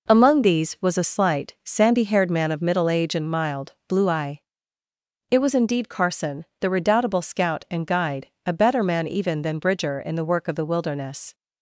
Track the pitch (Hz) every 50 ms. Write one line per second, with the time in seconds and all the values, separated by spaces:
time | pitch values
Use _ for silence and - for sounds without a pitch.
0 | _ - 220 226 240 277 302 294 226 196 170 160 160 - - _ - 185 175 185
1 | 170 - - - 196 180 156 143 156 - _ _ _ - - - 214 233 240 247
2 | 226 196 214 202 190 175 170 165 160 156 160 151 170 170 175 180 170 165 165 170
3 | 165 156 - 165 156 160 160 165 160 151 143 139 139 - _ _ _ _ 180 190
4 | 202 185 165 156 147 143 143 - _ _ _ _ _ _ _ _ _ _ _ _
5 | _ _ _ _ _ _ 247 254 269 285 262 262 233 214 240 240 233 _ - -
6 | 185 175 - - - 151 139 143 165 _ _ _ - 185 185 185 165 208 208 233
7 | 247 220 196 180 170 - - - 180 170 156 - - _ - 165 165 - 180 180
8 | 175 156 139 135 - _ _ _ _ 180 175 165 208 240 262 247 202 180 170 165
9 | 165 151 - 196 185 180 160 151 147 160 156 156 - 180 196 - - 147 139 139
10 | - - 160 165 160 160 175 170 _ - 147 160 156 151 170 170 165 170 143 143
11 | 135 135 135 - - - _ _ _ _ _ _